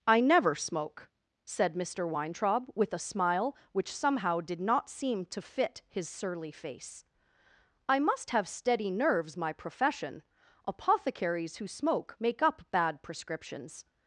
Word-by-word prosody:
I 225 0 +9
never 325 +8 +7
smoke," - - -5 0.3
said 175 -1 +1
Mister 180 0 -3
Weintraub, 175 - 0
with 215 -2 +2
a 175 -2 -4
smile 185 +7 +1 0.2
which 190 -1 -2
somehow 245 - +2
did 175 0 -6
not 215 +6 +2
seem 235 -9 -3
to 195 +3 -8
fit 260 - -3
his 185 -6 -5
surly 175 -6 -6
face. - - -11 0.8
"I 270 +1 +5
must 285 -2 +1
have 215 -7 +2
steady 225 -2 0
nerves 165 -3 +2
my 160 -3 -2
profession. 270 - -2 0.4
Apothecaries 180 - 0
who 210 - -7
smoke 315 - -1
make 235 +5 0
up 315 -1 +3
bad 165 -6 +2
prescriptions." 165 -1 -9
195 Hz, 140 wpm, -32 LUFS, 170-250 Hz, 0.8 s, I